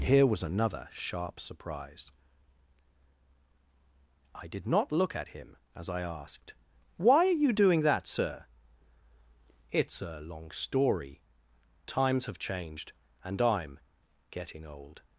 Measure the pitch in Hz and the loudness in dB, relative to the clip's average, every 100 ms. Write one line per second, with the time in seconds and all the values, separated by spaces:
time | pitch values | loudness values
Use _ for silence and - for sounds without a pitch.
0 | - 139 135 98 78 95 113 67 - - | 6 6 6 4 0 0 0 -2 -12 -10
1 | - 90 87 - - 76 85 73 69 73 | -6 -4 -6 -8 -14 -12 -8 -8 -10 -14
2 | - _ _ _ _ _ _ _ _ _ | -18 _ _ _ _ _ _ _ _ _
3 | _ _ _ _ _ _ _ _ _ _ | _ _ _ _ _ _ _ _ _ _
4 | _ _ _ - 85 98 92 175 269 156 | _ _ _ -14 -8 -6 2 2 2 0
5 | 180 87 71 - 60 - _ - 87 90 | 0 -2 -6 -10 -14 -20 _ -10 -4 -2
6 | 87 78 71 - - - _ _ _ - | -4 -6 -10 -14 -16 -20 _ _ _ 2
7 | 196 285 370 330 294 214 196 170 151 110 | 6 6 6 4 4 6 6 6 4 2
8 | - - 87 69 - - _ _ _ _ | 0 -2 -2 -4 -16 -20 _ _ _ _
9 | _ - _ _ _ _ _ - 147 - | _ -20 _ _ _ _ _ -2 -2 -4
10 | 87 78 78 80 80 - - 135 135 95 | -8 -8 -10 -12 -12 -10 -2 2 2 2
11 | 69 69 _ _ _ _ _ _ - - | -4 -14 _ _ _ _ _ _ -6 0
12 | 131 131 - 95 - 92 82 76 - _ | 2 2 -2 -6 -6 -4 -6 -10 -14 _
13 | _ _ 92 98 120 101 76 69 _ _ | _ _ -6 0 2 2 -2 -12 _ _
14 | _ _ _ 90 85 78 78 71 71 - | _ _ _ -10 -10 -12 -14 -14 -16 -18
15 | _ | _